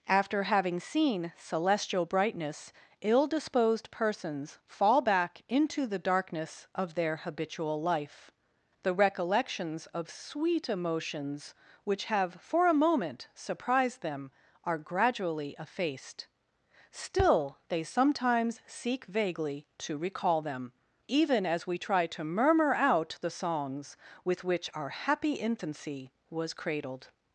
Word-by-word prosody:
After 195 +1 +3
having 190 -3 +2
seen 220 - 0
celestial 185 +1 +1
brightness, 175 -5 -1 0.3
ill 245 +9 +5
disposed 240 -7 +1
persons 175 -10 -3
fall 225 +8 +5
back 180 - +2
into 285 +2 +2
the 200 -5 -3
darkness 185 -4 -2
of 185 -4 -3
their 160 -2 0
habitual 155 -1 -4
life; 155 -4 -3 0.5
the 185 -1 +1
recollections 195 -3 +1
of 170 -1 -7
sweet 320 -2 -2
emotions 160 -6 -4 0.3
which 200 0 -1
have 190 -5 +1
for 330 - +2
a 330 -4 +6
moment 320 +1 +2
surprised 255 0 0
them 140 -5 -7 0.3
are 170 -2 -1
gradually 175 - 0
effaced. 160 -4 -6 0.6
Still 315 - +2
they 165 -2 -1
sometimes 245 - +2
seek 260 +1 -4
vaguely 165 -8 -2
to 155 -3 -5
recall 175 -1 +1
them, 130 -5 -7 0.4
even 265 - +4
as 170 0 -1
we 175 -1 -2
try 180 -2 +2
to 165 -1 -8
murmur 280 - +5
out 255 - +3
the 170 -1 -3
songs 145 -6 -4 0.3
with 180 0 -1
which 180 -1 -1
our 150 -3 -5
happy 295 - 0
infancy 150 - -5 0.2
was 165 0 -4
cradled. 145 -5 -6
180 Hz, 125 wpm, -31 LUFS, 160-230 Hz, 0.6 s, a